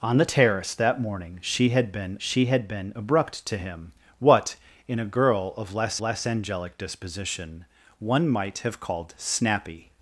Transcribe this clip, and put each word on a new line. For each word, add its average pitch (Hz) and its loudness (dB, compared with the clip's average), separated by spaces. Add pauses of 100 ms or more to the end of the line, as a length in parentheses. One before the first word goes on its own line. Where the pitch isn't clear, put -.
On 117 4
the 160 6
terrace 110 4
that 123 0
morning 90 -6
she 123 2
had 123 2
been 98 -6
she - 0
had 123 2
been 98 -8
abrupt 120 0
to 110 -4
him 87 -8 (280)
what 123 6 (320)
in 117 -2
a 117 -2
girl 107 0
of 101 -8
less 110 -2
less 113 -2
angelic 98 -4
disposition 87 -10 (340)
one 131 2
might 98 0
have 117 -4
called 85 -8
snappy. 101 -2 (120)